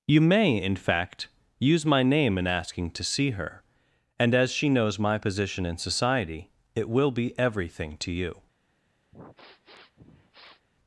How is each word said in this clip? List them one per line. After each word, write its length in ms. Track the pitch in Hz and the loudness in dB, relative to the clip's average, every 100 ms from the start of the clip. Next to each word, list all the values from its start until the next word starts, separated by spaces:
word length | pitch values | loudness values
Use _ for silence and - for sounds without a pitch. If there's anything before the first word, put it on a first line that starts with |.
| - | 4
You 120 | 151 | 4
may, 380 | 160 202 202 107 | 6 4 4 2
in 180 | 95 | 0
fact, 520 | 95 - 85 90 - - _ _ _ | -2 -2 -2 -4 -10 -18 _ _ _
use 260 | 127 170 | 2 2
my 180 | 151 139 | 4 4
name 340 | 127 147 135 95 | 4 4 2 2
in 100 | 90 | 0
asking 440 | 90 82 - 85 | -2 -4 -6 -6
to 120 | - | -6
see 280 | 95 - 139 | -6 -2 -2
her, 320 | 101 78 - _ _ _ _ _ - | -2 -10 -12 _ _ _ _ _ 0
and 160 | 120 | 2
as 180 | 127 127 | 4 2
she 160 | - 147 | 0 2
knows 300 | 131 110 101 | 2 2 0
my 200 | 104 | -2
position 500 | 107 104 95 98 - | 0 -2 -2 -4 -4
in 120 | 87 85 | -6 -4
society, 760 | 90 - 123 131 95 80 - _ _ | -6 -2 -2 -2 -4 -10 -16 _ _
it 140 | - 110 | -6 -2
will 220 | 120 143 | 0 0
be 260 | 120 120 - | -2 -4 -2
everything 600 | 123 104 82 - 80 76 | -2 -2 -8 -8 -10 -8
to 140 | - | -6
you." 300 | 87 87 - _ _ _ _ _ _ _ - - - - - _ - - _ - - _ - - - _ _ | -4 -6 -8 _ _ _ _ _ _ _ -20 -20 -20 -20 -20 _ -20 -20 _ -20 -20 _ -20 -20 -20 _ _